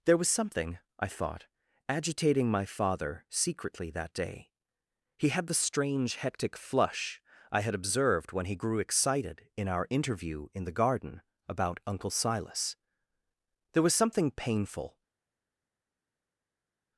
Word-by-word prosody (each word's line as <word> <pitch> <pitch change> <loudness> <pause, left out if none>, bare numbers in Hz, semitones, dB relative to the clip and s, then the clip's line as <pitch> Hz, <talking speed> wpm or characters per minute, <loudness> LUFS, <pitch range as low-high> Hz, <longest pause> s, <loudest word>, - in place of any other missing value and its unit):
There 170 0 +8
was 175 0 +3
something, 90 - +1 0.2
I - - -1
thought, - - -6 0.4
agitating 150 -6 +2
my 100 -2 +1
father 95 -7 -2
secretly 85 -2 -1
that - - -7
day. - - -6 0.7
He 150 - +3
had 180 +4 0
the 170 - -4
strange 140 -6 +2
hectic - - -4
flush - - 0 0.3
I 105 - +3
had 110 0 -1
observed 105 +8 +2
when 95 -2 -3
he 100 - -3
grew 110 +4 -1
excited 135 +6 +2
in 105 -2 -3
our 90 -1 0
interview 85 - -2
in 95 - -6
the 90 - -6
garden - - 0 0.3
about 90 -2 -2
Uncle 100 -2 -4
Silas. - - 0 1.0
There 160 - +6
was 170 -1 +6
something 220 -9 +4
painful 110 -5 -4
110 Hz, 130 wpm, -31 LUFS, 95-150 Hz, 1.0 s, There